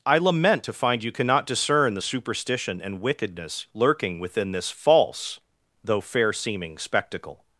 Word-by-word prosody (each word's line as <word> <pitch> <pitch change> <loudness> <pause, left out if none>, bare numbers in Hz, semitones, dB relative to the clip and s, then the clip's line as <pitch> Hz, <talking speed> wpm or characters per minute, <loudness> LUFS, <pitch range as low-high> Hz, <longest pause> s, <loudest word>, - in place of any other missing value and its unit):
I - - +6
lament 185 +4 +4
to - - -7
find 120 -3 0
you 115 - -3
cannot 125 +4 +2
discern 130 -1 +3
the 95 - -5
superstition 125 -3 -3
and 95 -1 -8
wickedness 95 - -4
lurking 85 -1 +1
within 90 +2 -4
this 90 -1 -3
false, - - +3 0.4
though 105 -3 -1
fair 115 0 +1
seeming 90 -8 -5
spectacle. - - -4
110 Hz, 150 wpm, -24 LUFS, 95-130 Hz, 0.4 s, I